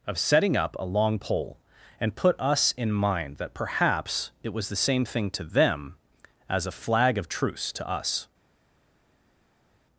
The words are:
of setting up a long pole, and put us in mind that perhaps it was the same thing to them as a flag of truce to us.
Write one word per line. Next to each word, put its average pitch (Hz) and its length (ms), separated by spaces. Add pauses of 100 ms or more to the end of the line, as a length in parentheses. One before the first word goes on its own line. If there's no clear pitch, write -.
of 101 100
setting 160 400
up 82 220
a - 60
long 107 340
pole, 85 420 (420)
and 107 160
put 180 240
us 139 360
in 113 160
mind 92 460
that - 160
perhaps - 760 (120)
it 147 80
was 113 180
the 101 80
same 127 280
thing 107 260
to - 140
them 80 520 (520)
as 92 180
a 90 60
flag 113 460
of 90 100
truce - 440
to - 160
us. - 400 (1700)